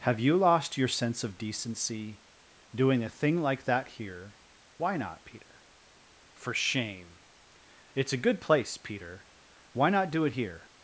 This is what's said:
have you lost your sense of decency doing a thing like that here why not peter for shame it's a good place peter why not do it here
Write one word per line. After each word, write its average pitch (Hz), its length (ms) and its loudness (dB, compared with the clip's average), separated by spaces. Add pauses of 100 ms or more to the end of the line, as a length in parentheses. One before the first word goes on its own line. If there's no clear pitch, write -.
have 117 180 0
you 135 160 4
lost 170 420 4
your 131 100 2
sense 117 360 -2
of 101 140 -6
decency 110 840 -6 (520)
doing 127 300 4
a 110 60 -4
thing 160 320 2
like 135 240 0
that 127 220 2
here 95 480 -12 (420)
why 180 200 -2
not 90 280 -6
peter - 360 -20 (720)
for - 220 -6
shame 95 640 -4 (720)
it's 135 180 -2
a 135 60 -2
good 196 240 0
place 143 360 2
peter 92 480 -12 (480)
why 139 180 4
not 196 180 2
do 160 160 0
it 147 80 0
here 101 380 -6 (140)